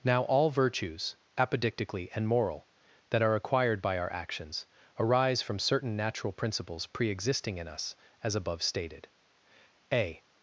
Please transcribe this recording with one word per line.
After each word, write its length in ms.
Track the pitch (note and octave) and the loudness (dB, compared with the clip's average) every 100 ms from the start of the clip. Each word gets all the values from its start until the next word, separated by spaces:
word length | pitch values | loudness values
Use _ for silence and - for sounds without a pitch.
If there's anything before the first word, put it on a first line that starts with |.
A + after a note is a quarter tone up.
Now 200 | B2+ B2 | 4 4
all 260 | B2+ C3 D#3 | 4 4 4
virtues, 640 | C#3 C3 - F2+ D#2+ - - _ - | 4 2 2 -6 -6 -8 -10 _ 0
apodictically 720 | B2+ C3 A2+ - A2 G2 F2+ | 0 2 0 -2 -4 -4 -4
and 120 | - A2 | -2 2
moral, 400 | A#2+ G2+ D2 _ _ _ - _ | 2 2 -2 _ _ _ -20 _
that 100 | A#2 | 2
are 140 | A2 | 4
acquired 460 | A2 - C3 B2 G#2+ | 2 2 2 2 2
by 160 | G2 F#2 | 0 0
our 120 | F2+ | -2
actions, 540 | F2+ E2+ - D#2 - - _ - - | -4 -8 -10 -8 -10 -10 _ -16 -2
arise 420 | A2+ B2 C3 B2+ | 4 4 4 0
from 180 | - G2+ | -2 -2
certain 380 | - C#3 C3 G#2 | 2 0 0 -2
natural 360 | A2 - G#2 | -2 -2 -6
principles 540 | - A#2 - F#2+ E2 - | -2 -2 -2 -6 -8 -8
pre 220 | - A2+ | -2 -2
existing 480 | F#2+ G#2 C3+ - F2+ | 0 0 -2 -4 -6
in 100 | E2 | -8
us, 280 | D#2 - - - _ | -8 -10 -12 -20 _
as 120 | A2+ | -2
above 280 | G#2 F2+ E2+ | -2 -2 -2
stated 460 | - - E2 - - _ _ _ _ - - _ _ | -2 -2 -6 -10 -18 _ _ _ _ -20 -20 _ _
(A. 300 | B2 F#2 D2+ _ _ | 0 0 -6 _ _